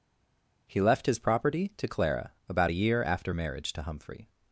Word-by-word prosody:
He 100 - 0
left 110 - +5
his 125 -5 +3
property 150 - +1
to - - -2
Clara, - - -1 0.2
about 85 -2 +3
a - - 0
year 115 +7 +2
after 90 +1 -1
marriage 85 -2 -4
to 85 - -8
Humphrey. 80 -2 -11
100 Hz, 175 wpm, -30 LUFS, 85-120 Hz, 0.2 s, left